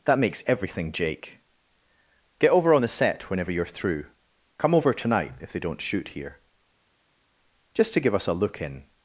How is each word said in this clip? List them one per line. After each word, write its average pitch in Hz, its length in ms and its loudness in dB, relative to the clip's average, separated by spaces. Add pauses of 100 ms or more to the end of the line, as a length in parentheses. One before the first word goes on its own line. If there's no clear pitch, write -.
"That 135 140 4
makes 110 280 0
everything 95 440 -2
jake. 82 480 -4 (1000)
Get 151 120 6
over 165 220 6
on 139 80 6
the 120 80 2
set - 420 0
whenever 92 220 -4
you're 85 140 0
through. 82 400 -4 (520)
Come 156 160 2
over 147 200 4
tonight 104 480 -2
if - 100 -16
they - 80 -6
don't 85 220 -6
shoot - 280 -4
here, 69 300 -12 (1300)
just - 220 0
to - 60 2
give 120 160 0
us 92 100 0
a 90 80 0
look 95 260 -4
in." 69 260 -10 (180)